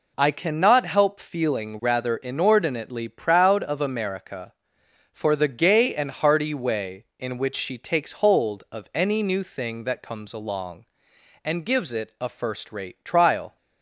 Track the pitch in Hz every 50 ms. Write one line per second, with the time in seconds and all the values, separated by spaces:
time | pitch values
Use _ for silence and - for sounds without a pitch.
0 | _ _ _ - 139 151 147 - - 170 151 156 175 202 240 254 202 165 151 202
1 | 202 196 202 - - - - 170 160 156 139 117 107 107 107 104 110 120 120 120
2 | 110 123 117 110 - 123 131 147 175 208 220 214 180 151 127 117 110 - 123 117
3 | 117 110 _ - - - 165 180 180 190 202 202 196 - 147 143 147 135 127 120
4 | 110 101 95 92 _ - 101 92 92 110 _ _ _ _ _ _ _ _ _ _
5 | _ _ _ - - 156 151 139 151 143 123 117 160 180 208 220 247 262 - 151
6 | 147 139 131 - - 147 151 156 151 156 151 135 120 123 113 104 98 92 92 95
7 | _ _ _ _ 131 127 127 123 131 135 - - - - 131 117 - - 170 156
8 | - - - - - 208 196 151 120 107 104 101 - _ - 110 101 _ - 143
9 | 185 202 214 220 214 190 185 196 185 - - - 123 117 113 113 110 127 123 -
10 | - - 117 107 104 101 - 110 107 107 101 95 92 90 85 92 - _ _ _
11 | _ _ _ _ _ _ _ _ _ 151 165 175 156 196 262 262 185 127 120 110
12 | 110 _ _ _ 127 120 - - 123 113 104 - - - 110 104 95 90 - _
13 | _ - - 170 175 156 117 95 85 87 _ _ _ _ _ _